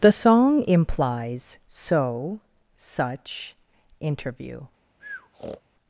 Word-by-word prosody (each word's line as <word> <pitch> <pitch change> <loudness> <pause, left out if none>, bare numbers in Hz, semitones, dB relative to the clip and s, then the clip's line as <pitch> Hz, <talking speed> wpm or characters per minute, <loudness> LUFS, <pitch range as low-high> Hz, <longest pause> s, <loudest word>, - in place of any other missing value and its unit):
The 210 - +10
song 240 +6 +6
implies 125 -8 -1
so 150 - -2 0.4
such - - -6 0.4
interview. 140 -1 -8
155 Hz, 60 wpm, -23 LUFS, 125-210 Hz, 0.4 s, The